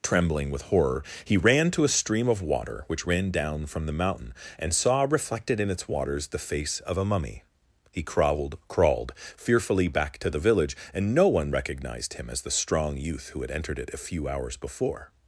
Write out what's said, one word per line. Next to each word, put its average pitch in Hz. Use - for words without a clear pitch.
Trembling 78
with 69
horror, 69
he 104
ran 139
to 175
a 139
stream 113
of 110
water 69
which 80
ran 90
down 76
from 80
the 78
mountain, 76
and 80
saw 131
reflected 127
in 101
its 92
waters 71
the 73
face -
of 87
a 98
mummy. 82
He 80
crawled 73
crawled 62
fearfully 110
back 76
to 92
the 76
village, 85
and 101
no 180
one 80
recognized 67
him 60
as 58
the -
strong 76
youth 71
who 69
had 60
entered 76
it 62
a -
few 76
hours 65
before. -